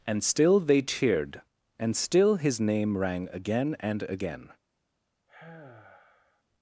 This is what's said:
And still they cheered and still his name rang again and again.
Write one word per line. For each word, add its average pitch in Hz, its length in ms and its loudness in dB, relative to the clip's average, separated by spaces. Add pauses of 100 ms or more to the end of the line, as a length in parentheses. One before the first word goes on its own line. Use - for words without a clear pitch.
And 107 180 -2
still 175 360 4
they 143 220 4
cheered 85 600 -2 (380)
and 113 160 -2
still 202 400 2
his 143 240 -2
name 107 380 0
rang 90 340 -2
again 110 480 -2
and 107 240 -4
again. 90 480 -8 (2000)